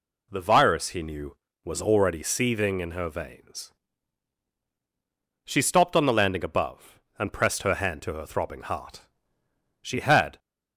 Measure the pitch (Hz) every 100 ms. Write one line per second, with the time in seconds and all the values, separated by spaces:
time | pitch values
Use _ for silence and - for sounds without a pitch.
0 | _ _ _ 98 90 120 127 78 - 92
1 | 80 76 71 _ _ _ 87 80 92 107
2 | 92 82 - - 123 110 104 95 85 87
3 | 87 85 73 - _ - - _ _ _
4 | _ _ _ _ _ _ _ _ _ _
5 | _ _ _ _ - 151 160 185 175 170
6 | 143 110 98 90 82 98 69 64 - _
7 | _ _ 104 - 110 - 101 87 95 76
8 | - 78 73 - 80 67 - 85 - -
9 | _ _ _ _ _ _ _ _ - 127
10 | - 143 73 - _ _ _